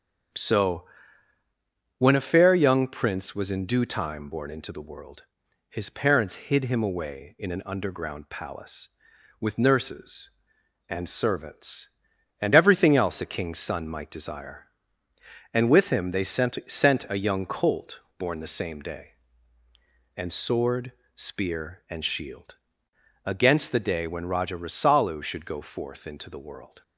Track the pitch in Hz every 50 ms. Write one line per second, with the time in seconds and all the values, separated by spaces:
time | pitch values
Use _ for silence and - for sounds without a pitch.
0 | _ _ _ _ _ _ _ - - - 113 101 98 92 87 82 - - - -
1 | - _ _ _ _ _ _ _ _ _ _ _ _ _ _ _ _ _ _ _
2 | 127 131 135 139 - - - 165 175 185 185 180 151 131 131 131 131 131 - -
3 | - 110 95 95 - - - 101 98 95 98 95 95 92 123 123 120 - - -
4 | 85 76 76 73 73 71 80 78 73 71 76 78 - - 82 80 76 76 73 71
5 | 73 69 73 - _ _ _ _ _ _ _ _ _ _ - 110 104 - _ -
6 | - 143 143 131 107 92 - - - - 147 139 131 120 127 117 110 101 90 87
7 | 78 73 69 67 69 87 - - 107 92 87 92 - 98 95 98 98 98 87 85
8 | 82 78 76 73 73 _ - - 80 69 69 - - - - - - _ _ _
9 | _ _ _ _ _ _ _ _ - 107 - - 120 135 135 123 - - 71 -
10 | - - - - - - _ _ _ _ _ _ _ _ _ _ _ _ 85 87
11 | 90 85 - - - 113 98 78 78 76 - _ - - - - - _ _ _
12 | _ _ _ _ _ _ _ _ 104 104 117 156 170 196 190 - - 156 147 135
13 | 107 90 - - 90 - - - 92 85 82 - - - 98 85 82 78 80 76
14 | 73 - - 80 - - 76 71 69 69 71 - _ _ _ _ _ _ _ _
15 | _ _ _ _ _ - - - - _ - 117 117 117 139 190 190 - - 104
16 | 90 92 90 95 95 - - - 127 123 - - - - - - - 143 135 123
17 | - - 101 101 98 104 98 95 95 - - - - 165 101 78 - - - -
18 | _ _ _ _ 92 87 85 80 80 78 - - 98 82 78 76 71 85 76 -
19 | - _ _ _ _ _ _ _ _ _ _ _ _ _ _ _ _ _ _ _
20 | _ _ _ - 92 87 - - - - 123 117 120 120 123 123 123 123 _ _
21 | _ _ _ - - - - - 101 87 85 80 78 78 90 _ _ _ 85 80
22 | 80 - - - 78 67 62 - - - - _ _ _ _ _ _ _ _ _
23 | _ _ _ _ _ 98 98 95 120 127 147 156 - - - 120 98 107 90 85
24 | 85 80 87 85 85 90 92 90 90 87 90 85 85 82 - - - 147 147 147
25 | 117 92 80 76 76 - - 80 - - 80 73 71 - - - 76 67 69 -
26 | - 78 76 73 - - 78 71 69 73 69 64 60 - _ - _ _ _